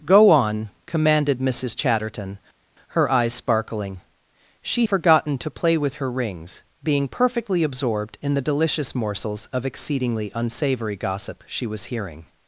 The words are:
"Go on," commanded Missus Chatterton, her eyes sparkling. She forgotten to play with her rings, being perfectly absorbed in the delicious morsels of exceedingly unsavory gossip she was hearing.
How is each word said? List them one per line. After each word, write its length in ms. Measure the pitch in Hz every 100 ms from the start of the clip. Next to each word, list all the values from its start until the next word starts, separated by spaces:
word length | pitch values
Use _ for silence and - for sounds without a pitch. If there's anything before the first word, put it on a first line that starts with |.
"Go 280 | 147 196 220
on," 400 | 151 107 107 110 _ -
commanded 520 | 160 156 151 143 127
Missus 360 | 131 127 123
Chatterton, 640 | - 135 113 107 - 98 104 _ _ _ _ _
her 200 | 170 139
eyes 240 | 127 120
sparkling. 680 | - - 110 - 107 98 95 _ _ _ _ _ _
She 260 | - - 233
forgotten 520 | 190 170 160 - 139
to 100 | 156
play 260 | - 165 165
with 200 | 143 -
her 160 | 135
rings, 500 | 123 117 87 85 - _ _
being 240 | 156 143 139
perfectly 560 | - 247 240 233 185
absorbed 560 | 156 127 131 107 107 -
in 140 | 143 139
the 120 | 131
delicious 460 | 143 160 - 143
morsels 540 | 131 110 101 107 104 -
of 180 | 127 127
exceedingly 680 | - - 139 123 113 104 117
unsavory 600 | 117 - 139 123 110 101
gossip 460 | 104 98 - 90 -
she 180 | - 117
was 200 | 107 -
hearing. 420 | 117 95 78 80 _